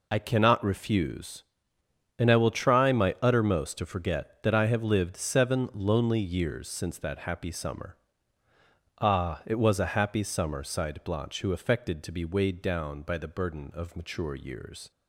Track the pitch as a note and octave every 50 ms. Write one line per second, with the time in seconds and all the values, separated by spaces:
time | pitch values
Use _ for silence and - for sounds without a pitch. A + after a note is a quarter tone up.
0 | _ _ G#2+ G#2+ - - A#2+ G#2+ G#2+ A#2 A#2+ - - G2+ F#2+ - - - A2 F#2+
1 | D#2+ C2 G#1 - - - - - _ _ _ _ _ _ _ _ _ _ _ _
2 | _ _ _ - A#2+ A#2+ A#2 A#2 A2+ A2+ - - - C#3 B2 B2+ C3+ C3+ C3 A#2
3 | G2 F#2 - - - B2 B2 A#2 A2 G#2 F#2+ D#2 C#2 - - - F2+ - - F#2+
4 | E2 F#2+ E2 D2 D2+ _ _ _ - A2 G#2 A2 A2 A2 A#2+ A2+ A2+ G#2+ G#2+ G2
5 | F2 F2 F#2 - - - - C3+ B2+ B2 C3 C3 B2+ - - - F#2+ G2+ G#2+ A#2
6 | A#2+ A#2 A2+ A2+ G2+ F2 F2 F2+ E2+ D2+ A#1+ B1 - - - - F#2+ E2+ - -
7 | - D2+ C#2+ - - F2+ E2+ - - E2+ E2 - - D#2+ A#1+ - - - - _
8 | _ _ _ _ _ _ _ _ _ _ _ _ _ _ _ _ _ _ _ _
9 | A2 G#2 G2 F#2 F2 E2+ D#2 - - - A2 A#2+ A2+ A2 G2+ G2 F#2 F2 - A2
10 | G#2 G#2 - G#2+ G2 - - - F2 D#2 D2 C#2 C#2 - - F#2+ E2 D2+ D2 D#2+
11 | _ - E2+ D#2 - - - - - G2+ F2+ - - - A#2+ A2 - - F2 D2+
12 | - - E2 F2 E2+ D#2+ F2 G2+ G2 G2 F2+ F2 - G2 F2 E2+ D#2 D2 D2 D2
13 | D2+ - F2 D#2+ D2+ D2+ - - F#2 F2+ D#2 D2+ C#2+ C#2+ - D#2+ F2 E2+ - F2
14 | E2+ - - - F2 D2 C#2 C2+ C2+ C2+ B1 G1+ G1+ - - - - - _ _
15 | _